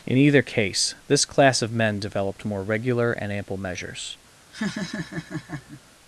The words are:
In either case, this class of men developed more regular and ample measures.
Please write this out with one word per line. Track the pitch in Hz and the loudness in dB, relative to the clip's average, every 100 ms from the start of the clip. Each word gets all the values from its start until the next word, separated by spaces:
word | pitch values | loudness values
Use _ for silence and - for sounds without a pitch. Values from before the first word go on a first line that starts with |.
In | - 127 | 2 4
either | 143 139 | 6 6
case, | - - 98 - - - - | 4 -2 0 -2 -4 -6 0
this | 143 | 0
class | - - 139 123 | 2 6 6 4
of | 110 | -2
men | 117 110 104 | 0 0 0
developed | 98 101 98 - | -4 -2 -4 -4
more | 107 101 | -6 -4
regular | 95 110 127 120 120 | -2 -2 0 0 0
and | - 101 | -2 -4
ample | 101 98 95 | -6 -6 -6
measures. | 95 90 90 - - - - - - - 208 - 190 - - 180 - 311 - 147 - 143 - - | -6 -8 -10 -12 -12 -14 -20 -20 -20 -6 -6 -6 -8 -8 -8 -10 -10 -12 -10 -14 -14 -20 -20 -20